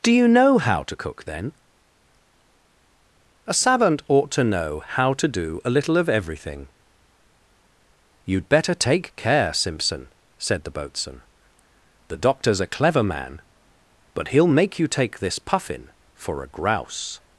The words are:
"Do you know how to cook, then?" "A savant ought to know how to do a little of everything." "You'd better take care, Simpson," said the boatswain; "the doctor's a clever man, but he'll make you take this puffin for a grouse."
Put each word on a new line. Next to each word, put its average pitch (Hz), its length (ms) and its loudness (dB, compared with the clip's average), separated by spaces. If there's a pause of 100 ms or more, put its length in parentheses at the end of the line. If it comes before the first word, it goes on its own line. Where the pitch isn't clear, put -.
"Do 233 80 4
you 240 160 6
know 254 300 6
how 107 260 0
to - 120 -10
cook, - 300 -10
then?" 85 280 -8 (1900)
"A - 60 -6
savant 226 560 2
ought 139 240 4
to 139 120 0
know 82 420 -2
how 131 280 0
to 156 140 0
do 85 360 -4
a 123 60 -2
little 147 280 0
of 175 100 0
everything." 80 600 -4 (1600)
"You'd 92 240 -2
better 160 260 2
take 165 400 -2
care, 113 380 0
Simpson," 78 560 -6 (280)
said - 260 -4
the - 80 -10
boatswain; 71 500 -10 (880)
"the 80 80 -10
doctor's 110 420 0
a 95 80 -2
clever 156 360 0
man, 71 380 -6 (720)
but - 160 -6
he'll 156 180 4
make 170 320 2
you 160 80 0
take 131 320 -4
this 95 200 -4
puffin - 500 -4 (280)
for 71 260 -8
a 67 40 -14
grouse." - 720 -4 (200)